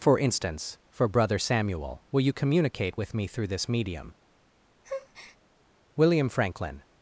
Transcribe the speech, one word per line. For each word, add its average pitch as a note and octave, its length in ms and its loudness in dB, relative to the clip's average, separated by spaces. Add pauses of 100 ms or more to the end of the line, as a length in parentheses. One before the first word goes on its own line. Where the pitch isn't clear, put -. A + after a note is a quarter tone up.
For C#3 160 6
instance: F#2 600 -2 (100)
for - 180 0
"BROTHER G#2+ 300 2
SAMUEL: F#2 640 -2 (100)
Will C#3 100 2
you C3+ 120 2
communicate C#3 640 0
with - 180 -6
me G#2 140 -2
through G#2 220 -6
this F#2 180 -4
medium? F#2+ 480 -4 (1800)
WILLIAM D#3 340 4
FRANKLIN." E2+ 520 -4 (180)